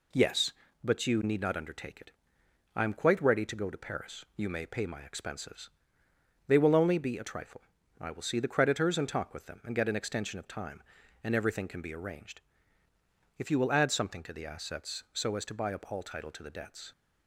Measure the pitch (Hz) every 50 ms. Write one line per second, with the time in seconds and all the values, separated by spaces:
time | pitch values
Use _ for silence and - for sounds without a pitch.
0 | _ _ - 135 117 - - - - - - _ - _ _ _ - 120 117 -
1 | - 127 117 110 104 107 107 101 101 95 92 80 80 80 78 - - 73 - -
2 | - - _ _ _ _ _ _ _ _ _ _ _ _ _ 110 110 107 104 -
3 | - 160 196 185 151 131 113 107 107 - - 104 104 95 90 - - - - -
4 | - - - - - _ _ - 104 98 87 82 82 - - - 85 85 80 71
5 | 71 71 - - - - 71 69 - - - - - - _ _ _ _ _ _
6 | _ _ _ _ _ _ _ _ _ - 135 147 147 151 156 160 165 170 175 170
7 | 139 131 120 82 - - - 82 - - - - _ _ _ _ _ _ _ _
8 | - 82 80 - - - - 117 120 131 - - 135 135 135 - 160 175 170 165
9 | 143 131 - 127 92 - - 90 - - - - - 113 117 117 113 113 107 107
10 | - - - 113 107 - - 92 - - - 113 95 76 71 76 - _ - -
11 | - - _ _ - 113 113 113 107 110 - - 95 90 - 90 82 82 78 82
12 | 90 101 82 73 - - - - _ _ _ _ _ _ _ _ _ _ _ _
13 | _ _ _ _ _ _ _ - 127 - 156 131 127 120 131 147 151 131 - -
14 | 113 98 - 87 82 - 82 80 80 78 78 78 - - 80 78 - - - -
15 | - _ _ - - 117 104 104 - - 110 107 110 104 98 92 - - 107 95
16 | 87 - - 80 76 78 - - - 76 - 85 73 - _ - - - - _
17 | _ _ _ _ _